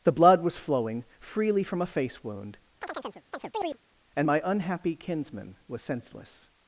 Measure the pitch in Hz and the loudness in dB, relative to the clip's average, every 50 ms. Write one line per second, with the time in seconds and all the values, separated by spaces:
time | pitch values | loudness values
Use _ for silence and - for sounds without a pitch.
0 | _ 175 131 135 165 180 185 170 170 175 - - - - 143 127 113 113 113 120 | _ 2 6 10 10 10 10 8 4 -2 -2 -4 -2 0 0 0 0 0 -4 -6
1 | 123 - - - - - - 214 214 214 208 196 190 - 202 175 175 180 - 160 | -8 -10 -20 -20 -18 -6 -2 0 2 2 2 2 0 0 -2 -4 -4 -2 -2 -2
2 | 131 120 - - - 113 104 98 101 104 101 - _ _ _ _ - - 311 302 | -2 -2 -6 -10 -10 -10 -10 -10 -10 -12 -14 -16 _ _ _ _ -10 -8 -8 -8
3 | - 453 - - _ _ - 285 - 302 - 440 403 320 277 - _ _ _ _ | -10 -10 -14 -14 _ _ -12 -10 -10 -8 -6 -4 -4 -4 -6 -8 _ _ _ _
4 | _ _ _ 143 147 147 147 156 147 180 196 208 165 185 185 165 - 170 165 - | _ _ _ 0 2 2 2 2 2 0 -2 0 0 -2 -4 -2 -2 -4 -4 -4
5 | - - 170 156 139 - - 101 101 98 92 _ - - 127 117 - - 135 123 | -6 -6 -4 -4 -6 -6 -10 -12 -12 -12 -18 _ -12 -10 -10 -8 -6 -6 -6 -6
6 | - - - - - - - - - - _ _ _ | -6 -12 -16 -16 -16 -14 -16 -16 -16 -20 _ _ _